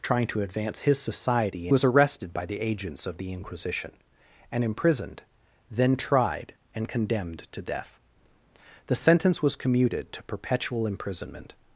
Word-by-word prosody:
Trying 120 -2 0
to 105 - -3
advance 105 +2 -3
his 145 -1 +4
society 110 -10 +2
was 135 0 +4
arrested 135 -8 +4
by 90 0 -5
the 105 +1 -7
agents 100 -9 -4
of - - -7
the 95 -1 -8
Inquisition, 90 - -6 0.6
and 120 0 -1
imprisoned, 125 +7 -1 0.5
then 125 +4 +3
tried, 135 - 0 0.2
and 110 0 -5
condemned 105 -8 -4
to - - -8
death. - - -8 0.9
The - - +2
sentence 170 +2 +6
was 145 -1 +3
commuted 125 -2 0
to - - -9
perpetual 120 -2 -3
imprisonment. 100 -3 -7
115 Hz, 145 wpm, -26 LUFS, 100-130 Hz, 0.9 s, sentence